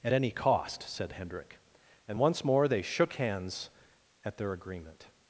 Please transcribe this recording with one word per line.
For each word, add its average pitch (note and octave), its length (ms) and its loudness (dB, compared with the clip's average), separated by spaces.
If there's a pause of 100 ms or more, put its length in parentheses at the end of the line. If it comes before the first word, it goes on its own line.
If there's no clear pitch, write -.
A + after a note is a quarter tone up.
At A#2+ 100 2
any C3 200 4
cost," - 500 0
said - 320 -8
Hendrik. F2 440 -10 (500)
And G#2+ 120 -6
once D#3 260 4
more C#3 240 6
they A2 140 2
shook - 320 0
hands G2 580 -4 (540)
at G#2 140 -6
their G2+ 140 -2
agreement. F2 560 -10 (220)